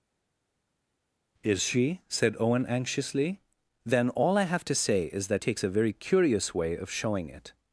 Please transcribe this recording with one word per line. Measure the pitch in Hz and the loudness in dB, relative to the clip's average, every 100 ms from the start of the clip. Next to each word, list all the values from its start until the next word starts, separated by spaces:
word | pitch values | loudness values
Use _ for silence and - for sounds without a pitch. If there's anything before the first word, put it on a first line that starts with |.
| _ _ _ _ _ _ _ _ _ _ _ _ _ _ | _ _ _ _ _ _ _ _ _ _ _ _ _ _
"Is | 107 95 | 0 0
she?" | - 127 131 180 _ | 2 2 0 -2 _
said | - 117 104 | 0 0 2
Owen | 113 123 | 0 2
anxiously. | 127 123 127 - 135 139 151 196 _ _ _ _ | 0 -4 -2 -4 -4 -2 -2 -4 _ _ _ _
"Then | 117 123 123 | 0 2 2
all | - 151 202 | 2 2 2
I | |
have | 180 175 - | 2 -2 -2
to | |
say | 139 - 101 80 | -2 2 0 0
is | 101 98 | -4 -2
that | 101 | -2
takes | - 110 | 0 -2
a | 101 | 0
very | 101 113 | 2 0
curious | - - 190 170 104 - | -2 0 4 4 2 0
way | 92 82 | -2 -2
of | 85 95 | -4 -6
showing | - 113 101 78 | -4 -2 -2 -6
it. | 65 - _ _ | -12 -20 _ _